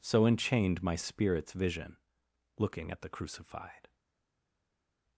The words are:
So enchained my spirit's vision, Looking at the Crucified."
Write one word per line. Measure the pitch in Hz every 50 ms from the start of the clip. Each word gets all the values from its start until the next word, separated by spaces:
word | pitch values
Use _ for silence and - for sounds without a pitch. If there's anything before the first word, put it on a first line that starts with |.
| -
So | - - 113 110
enchained | 117 117 113 - - 131 120 101 92 87 85
my | 92 90 85
spirit's | 87 - - - - 110 98 90 80 76 - -
vision, | 90 95 90 82 82 76 78 - _ _ _ _ _ _ _ _ _ _ _ _
Looking | - 107 101 - - 82 85
at | 82 -
the | - 85
Crucified." | - - 92 - - - - _ - - 90 87 - - - _ _ _ _ _ _ _ _ _ _ _ _ _ _ _ _ _ _ _ _ _ _ _ _ _ _